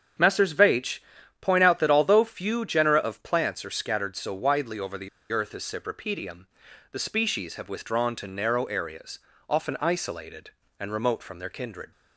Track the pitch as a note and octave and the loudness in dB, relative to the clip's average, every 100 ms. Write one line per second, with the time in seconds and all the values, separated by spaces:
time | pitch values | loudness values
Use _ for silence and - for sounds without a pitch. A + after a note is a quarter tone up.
0 | _ - F3+ G3 F#3+ D3+ G3 B2+ - - | _ 2 2 4 0 6 6 6 -2 -10
1 | _ - - _ - F#3 F#3 E3+ D3+ D3 | _ -20 -20 _ 2 6 6 6 6 6
2 | D3+ G#3+ A3+ - F#3+ A#3 A3 D#3+ D#3 D3+ | 8 6 6 -4 -4 -4 0 2 4 4
3 | A2+ - - E3+ B2+ F#2+ G2 - - G#2+ | 2 -8 -2 0 0 -4 -8 -8 -4 -2
4 | G2 - A2 G2 B2 C#3+ B2 A2 F#2+ F#2+ | -2 -6 -6 -2 0 0 -2 -6 -6 -6
5 | F#2+ _ _ A2 G#2+ F#2+ - F#2 F#2+ - | -10 _ _ -4 -2 -8 -8 -8 -8 -8
6 | G#3+ F#3+ F#2+ F2 F2 _ - - _ B2+ | -6 -6 -8 -12 -20 _ -20 -20 _ -8
7 | - A3 A3 - E2+ - G2+ F#2+ - A2+ | -4 -2 -2 -4 -6 -10 -8 -8 -2 0
8 | A#2+ A#2 G2 F#2+ A2 A#2+ B2+ G2+ E2 D#2 | 0 -4 -8 -4 -2 0 -2 -4 -4 -10
9 | - - _ _ - D3+ - C3+ D#3 F3 | -16 -18 _ _ -2 -2 -2 -2 -2 -2
10 | - E2+ D#2+ D#2+ - _ _ _ G2+ A2 | -4 -8 -10 -14 -16 _ _ _ -6 0
11 | A#2+ A2+ - F2 F#2 - B2 F2+ D#2+ _ | 0 -2 -8 -10 -10 -8 -10 -10 -14 _
12 | _ | _